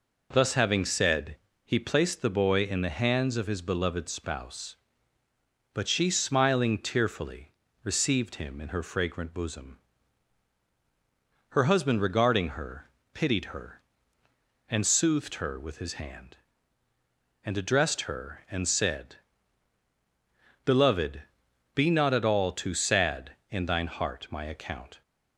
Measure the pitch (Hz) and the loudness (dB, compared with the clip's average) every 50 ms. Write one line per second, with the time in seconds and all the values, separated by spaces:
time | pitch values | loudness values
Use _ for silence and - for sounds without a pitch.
0 | _ _ _ _ _ _ - 127 131 - - 131 117 101 104 98 90 - - - | _ _ _ _ _ _ 4 4 4 4 4 2 4 4 4 2 2 0 0 2
1 | 104 85 80 76 71 76 78 _ _ _ _ _ _ _ 123 113 117 - - 143 | 2 2 2 2 -2 -8 -14 _ _ _ _ _ _ _ -2 -2 0 2 2 2
2 | 170 175 - - - 113 95 101 98 95 95 98 101 98 98 95 90 87 80 - | 2 2 -2 -2 -2 0 2 2 2 4 4 2 2 0 -2 -2 -2 -2 -2 0
3 | 120 120 123 127 131 131 117 117 101 104 107 92 87 92 92 87 92 90 82 87 | 0 2 2 2 0 0 -2 -2 -2 -2 -4 -4 -2 -2 -2 0 0 0 -2 -4
4 | 80 - - - - 82 78 65 64 65 - - - - - _ _ _ _ _ | -6 -6 -12 -8 -6 -6 -6 -6 -8 -12 -14 -14 -14 -14 -16 _ _ _ _ _
5 | _ _ _ _ _ _ _ _ _ _ _ _ _ _ _ 107 98 - - - | _ _ _ _ _ _ _ _ _ _ _ _ _ _ _ -6 -2 -2 0 0
6 | 170 180 180 - - - 131 131 131 135 135 127 123 113 110 98 - - - 123 | 2 0 0 -2 -2 0 2 4 4 4 4 4 4 2 2 0 -2 -2 0 0
7 | 117 101 - - - 65 64 65 69 - _ _ _ _ _ _ _ 98 - - | 0 0 -2 -6 -8 -8 -8 -14 -18 -20 _ _ _ _ _ _ _ -4 -2 -2
8 | - - 139 127 120 - - - 78 69 69 71 78 78 92 87 82 - - 95 | 0 2 2 0 0 -4 -6 -10 -10 -8 -8 -10 -8 -6 -4 -6 -6 -4 -2 -2
9 | 90 82 - - 82 80 85 90 87 80 - 76 69 65 - _ _ _ _ _ | -2 -2 -2 -6 -8 -6 -6 -6 -6 -6 -6 -12 -16 -18 -20 _ _ _ _ _
10 | _ _ _ _ _ _ _ _ _ _ _ _ _ _ _ _ _ _ _ _ | _ _ _ _ _ _ _ _ _ _ _ _ _ _ _ _ _ _ _ _
11 | _ _ _ _ _ _ _ _ _ _ - 147 127 143 196 190 135 139 120 104 | _ _ _ _ _ _ _ _ _ _ 0 2 4 4 4 2 2 2 2 2
12 | 98 98 90 113 117 123 117 104 87 80 76 78 71 62 64 73 - _ _ _ | 2 2 4 4 4 4 4 2 2 0 -4 -8 -10 -10 -12 -14 -18 _ _ _
13 | _ _ _ - 165 147 117 92 - - - 69 60 - - - _ _ _ _ | _ _ _ -4 0 0 0 0 -2 -6 -12 -12 -12 -14 -20 -20 _ _ _ _
14 | _ _ _ _ _ _ _ _ _ _ _ _ _ _ 117 107 104 - - - | _ _ _ _ _ _ _ _ _ _ _ _ _ _ -2 0 2 2 2 4
15 | - 165 156 147 - - - - 90 73 67 64 71 78 - - 92 85 - - | 4 2 2 0 -2 -6 -8 -4 -4 -4 -4 -6 -10 -10 -8 -8 -10 -10 -8 -10
16 | 73 67 69 67 65 65 - _ _ _ _ _ _ _ _ _ _ _ _ _ | -10 -12 -12 -16 -18 -20 -20 _ _ _ _ _ _ _ _ _ _ _ _ _
17 | _ _ _ _ _ _ _ _ _ 107 95 101 95 - 123 139 151 156 - - | _ _ _ _ _ _ _ _ _ -4 -4 -4 0 2 2 2 4 2 0 -4
18 | - - 73 62 65 71 78 - - _ 98 92 92 85 - - 110 90 73 67 | -4 -6 -8 -8 -10 -12 -16 -18 -14 _ -4 -2 0 0 0 2 0 0 0 -4
19 | - - - - _ _ _ _ _ _ _ _ _ _ _ _ _ _ _ _ | -10 -16 -20 -20 _ _ _ _ _ _ _ _ _ _ _ _ _ _ _ _
20 | _ _ _ _ _ _ _ _ _ _ _ _ _ - 131 127 139 135 107 90 | _ _ _ _ _ _ _ _ _ _ _ _ _ 2 4 6 6 6 4 2
21 | 78 71 67 69 - _ _ _ _ _ _ _ _ _ _ - 143 165 170 156 | -2 -2 -4 -10 -18 _ _ _ _ _ _ _ _ _ _ 2 2 4 4 4
22 | 147 139 131 120 107 110 107 101 95 90 87 - - 98 85 - - - 110 98 | 4 4 2 2 2 4 2 4 2 0 -2 -4 -6 -4 -2 -2 2 4 4 4
23 | 90 80 69 65 - - - _ _ _ - 95 90 85 87 85 85 80 - - | 4 2 0 -4 -10 -16 -20 _ _ _ -4 -4 0 0 0 0 0 -4 -4 -4
24 | 87 73 65 - - - - 76 76 76 78 - - - 78 64 62 - - - | -4 -4 -4 -8 -12 -10 -10 -8 -8 -8 -10 -10 -8 -8 -8 -8 -10 -18 -20 -20
25 | _ _ _ _ _ _ _ | _ _ _ _ _ _ _